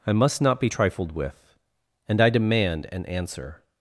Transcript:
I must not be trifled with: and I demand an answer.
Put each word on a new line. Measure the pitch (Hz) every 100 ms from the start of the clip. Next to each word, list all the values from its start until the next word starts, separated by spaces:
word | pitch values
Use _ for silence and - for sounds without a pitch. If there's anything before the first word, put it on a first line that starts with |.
I | -
must | 107 139 -
not | 139 127
be | 120
trifled | - 98 - 87
with: | 78 69 - _ _ _ _ _ _ -
and | 107
I | 113
demand | 117 110 113 95 80 -
an | 92 -
answer. | 90 87 - 67 - _ _